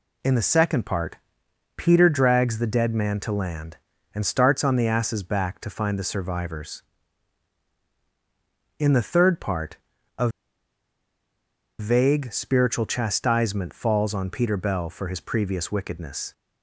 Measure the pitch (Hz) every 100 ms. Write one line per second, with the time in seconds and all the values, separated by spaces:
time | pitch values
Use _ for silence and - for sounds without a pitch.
0 | _ _ 135 127 - 160 165 135 - 87
1 | 82 - _ _ _ _ _ - - 170
2 | 175 139 127 123 127 110 117 117 117 113
3 | 104 104 - 104 92 80 80 - _ _
4 | _ 104 104 - 127 139 139 127 117 113
5 | 110 110 92 101 92 - 104 - 104 98
6 | 92 101 90 87 85 80 76 - _ _
7 | _ _ _ _ _ _ _ _ _ _
8 | _ _ _ _ _ _ _ _ 143 135
9 | - 170 185 175 - 85 78 - _ _
10 | _ - 123 - _ _ _ _ _ _
11 | _ _ _ _ _ _ _ - 104 123
12 | 131 147 127 - - 127 127 - 113 -
13 | 110 - 123 117 113 101 87 - 117 107
14 | 104 101 92 - 117 101 101 92 85 -
15 | 90 92 - 113 98 92 - 101 - 85
16 | 73 69 - _ _ _